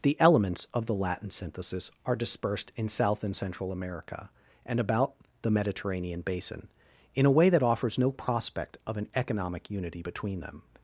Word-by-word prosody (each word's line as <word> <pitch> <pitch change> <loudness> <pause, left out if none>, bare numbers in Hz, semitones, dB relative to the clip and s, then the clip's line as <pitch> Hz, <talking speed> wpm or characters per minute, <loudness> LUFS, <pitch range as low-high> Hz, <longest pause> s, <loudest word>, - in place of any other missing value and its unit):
The 145 +1 +2
elements 105 - +5
of 115 -2 -2
the 110 - -1
Latin 95 +1 -4
synthesis 90 0 +1
are - - +1
dispersed - - +3
in 110 -1 -4
South 105 0 +4
and 100 -2 -3
Central 95 0 -2
America 90 -3 -9 0.3
and 120 - -2
about 120 +5 +1 0.3
the 115 - -1
Mediterranean 95 -4 -2
basin 90 -1 -4 0.4
in 135 +1 +3
a 140 - +7
way 165 +6 +7
that 170 -7 +4
offers 115 -1 +1
no 130 +1 +3
prospect 125 -3 -3
of 110 - -6
an 105 0 -6
economic 100 -10 -4
unity 85 -4 -7
between 90 +1 -7
them. - - -14
105 Hz, 170 wpm, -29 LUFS, 90-120 Hz, 0.4 s, a